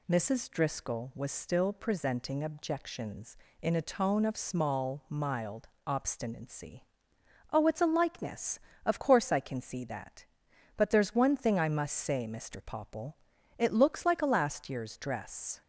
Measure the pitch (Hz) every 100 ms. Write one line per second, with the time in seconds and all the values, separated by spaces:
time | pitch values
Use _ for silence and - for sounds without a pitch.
0 | - 175 - 262 - - 156 - - 117
1 | 127 - 143 - - 175 190 202 - 196
2 | 185 240 - 139 156 147 - 151 - -
3 | 110 - 123 - - _ 165 170 - -
4 | 190 208 220 - - 170 151 135 131 139
5 | _ 147 147 127 107 110 - _ - 139
6 | - - 120 113 147 - 80 - _ _
7 | _ _ _ - - 311 311 - 339 320
8 | 339 - - - - - - - - -
9 | - 247 - 143 - 131 - 127 117 104
10 | - - - _ _ _ _ - 208 214
11 | 202 233 262 285 226 196 160 151 147 -
12 | - 135 113 113 - 98 - 110 104 113
13 | 123 - _ _ _ - 233 220 294 -
14 | 349 339 285 214 151 - - 127 110 -
15 | 143 120 - - - -